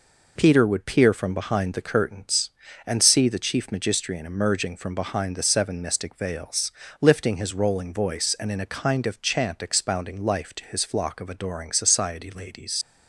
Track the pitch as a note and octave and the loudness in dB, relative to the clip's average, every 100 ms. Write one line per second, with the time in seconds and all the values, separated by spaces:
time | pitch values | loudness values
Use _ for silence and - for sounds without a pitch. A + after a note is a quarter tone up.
0 | _ _ _ - E3+ C#3 A2 G2 - - | _ _ _ 4 8 8 6 2 2 6
1 | A#2+ G2 G2 F#2+ - G#2+ F#2 - - A2+ | 6 6 -2 -4 -2 -2 -2 -4 -2 0
2 | D#2 F#2+ - - - _ - - - A2+ | 0 -6 -4 -2 -2 _ -20 -16 -4 4
3 | - C#3+ B2 G#2 - B2+ - F#2+ - G2+ | 6 6 4 2 -2 -2 -2 -4 0 -2
4 | - F2 D#2+ F#2 G#2 G2 F2+ F2 F#2 F#2 | -4 -8 -6 0 2 2 -2 -6 -6 -4
5 | F2 G#2+ F#2+ F2+ - A2 G2+ F2 F2 - | -4 -2 -4 -2 0 2 0 -4 -4 -4
6 | G2+ _ F#2+ E2 F2 - - - - - | -4 _ -6 -6 -6 -4 -6 -8 -20 2
7 | D3 D3 B2 F#2 G2 G2 G#2 G2 F2 F#2+ | 4 4 0 -2 -4 0 0 0 -4 -4
8 | G2+ D#2+ - - G#2+ G2 G2 - C3+ C3 | -4 -2 -4 -4 -4 -6 -6 -2 0 0
9 | A#2+ - - - A2+ E2+ - - - F#2 | -2 -4 -4 -2 -2 -6 -4 -2 0 -4
10 | F2+ F#2+ G#2+ F#2+ D2+ - - G2 - A2 | -4 -4 -2 -2 -4 -16 -10 -6 -2 -2
11 | D#2+ - F#2 F2+ F#2+ E2+ D#2+ - - - | -2 -6 -12 -8 -8 -8 -4 -2 2 2
12 | F#2 E2 F2+ E2+ F2+ - - - - _ | 0 -6 -12 -12 -14 -14 -8 -6 -8 _